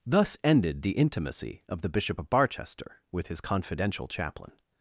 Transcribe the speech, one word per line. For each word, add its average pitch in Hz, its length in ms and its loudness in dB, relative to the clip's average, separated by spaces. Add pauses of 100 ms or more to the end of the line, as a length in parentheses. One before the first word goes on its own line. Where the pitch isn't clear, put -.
Thus 180 380 4
ended 87 380 4
the 95 160 0
intimacy 82 720 -2
of 87 140 -6
the 98 60 -2
Bishop 101 300 -2
of - 120 -10
Barchester - 720 -2 (100)
with 87 160 -4
his 85 140 -8
confidential 92 680 -2
chaplain. - 440 -8 (300)